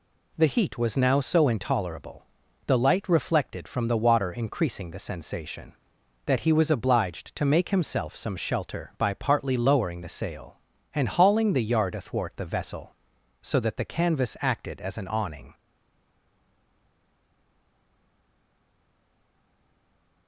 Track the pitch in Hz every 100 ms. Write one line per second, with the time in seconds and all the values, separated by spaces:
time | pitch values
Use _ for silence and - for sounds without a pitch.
0 | _ _ _ - 156 - 160 - 117 131
1 | 127 139 - 170 143 113 - 123 90 76
2 | 71 - _ _ _ _ - 127 120 185
3 | - 165 - 165 - 92 80 135 117 113
4 | 117 117 92 101 113 - 160 - 87 87
5 | - 90 - 92 78 - - _ _ _
6 | _ _ - 127 160 156 151 135 127 120
7 | 92 - - - 143 156 - 190 165 113
8 | 78 - 113 95 - 117 92 95 80 _
9 | 104 98 - 143 135 123 120 143 92 87
10 | 82 - 92 73 60 _ _ _ _ 151
11 | 123 - 190 214 220 143 110 117 95 101
12 | - 113 90 - 90 98 - 80 - _
13 | _ _ _ _ - 135 110 - 110 -
14 | 175 147 127 - 139 117 - 76 92 -
15 | 95 110 92 76 69 - _ _ _ _
16 | _ _ _ _ _ _ _ _ _ _
17 | _ _ _ _ _ _ _ _ _ _
18 | _ _ _ _ _ _ _ _ _ _
19 | _ _ _ _ _ _ _ _ _ _
20 | _ _